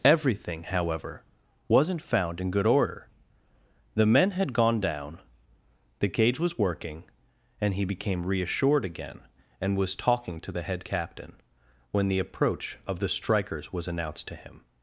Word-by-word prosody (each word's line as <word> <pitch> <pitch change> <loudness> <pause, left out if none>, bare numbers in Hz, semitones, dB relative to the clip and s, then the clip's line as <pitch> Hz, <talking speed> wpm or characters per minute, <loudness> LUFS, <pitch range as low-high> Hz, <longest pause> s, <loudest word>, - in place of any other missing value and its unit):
Everything, 130 - +4
however, 85 -2 -3 0.4
wasn't 165 +3 +4
found 90 - -1
in 95 - -1
good 100 +2 +1
order. 120 +6 +3 0.9
The 110 - +4
men 180 - +6
had 185 -8 -1
gone 115 -1 +4
down; 75 -5 -4 0.8
the 100 - +2
cage 115 - +3
was 175 0 0
working, 85 -6 -2 0.6
and 105 -2 +1
he 100 +1 0
became 95 -2 -3
reassured 100 - +2
again, 85 -3 -8 0.4
and 95 +1 0
was 95 -1 +1
talking 120 -9 0
to - - -8
the 90 - -4
head 90 0 -5
captain 85 -3 -5 0.6
when 100 -1 +2
the 95 0 +2
approach 95 0 -1
of - - -3
the - - -1
strikers - - -1
was 90 -1 -3
announced 80 -2 -2
to - - -9
him. - - -18
95 Hz, 155 wpm, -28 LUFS, 85-115 Hz, 0.9 s, men